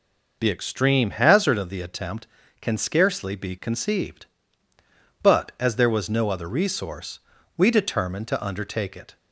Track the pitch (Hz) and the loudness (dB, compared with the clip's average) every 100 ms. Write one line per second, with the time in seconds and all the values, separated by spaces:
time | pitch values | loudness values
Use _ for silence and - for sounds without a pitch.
0 | _ _ _ _ 113 90 - - 135 135 | _ _ _ _ -2 -2 -8 0 2 2
1 | 107 92 127 202 170 107 92 92 87 - | 0 2 6 6 4 0 -2 -6 -8 -8
2 | 90 104 - _ _ _ - 110 - 160 | -8 -8 -12 _ _ _ -4 -2 0 2
3 | 196 - 95 98 95 92 - 117 - 214 | 2 0 -6 -6 -6 -6 -6 -4 -2 -2
4 | 127 - - _ _ _ _ _ _ _ | -4 -10 -20 _ _ _ _ _ _ _
5 | _ _ 202 110 - - 127 110 120 110 | _ _ 6 6 0 -2 -2 2 2 2
6 | 92 113 107 92 85 123 196 - 85 76 | 0 0 0 -2 -4 -4 -4 -4 -8 -10
7 | - - _ _ _ - 202 226 - - | -12 -16 _ _ _ 2 4 4 0 -2
8 | 90 95 110 131 104 92 104 113 98 90 | -2 -4 -4 -4 -4 -6 -4 -4 -4 -8
9 | - _ _ | -20 _ _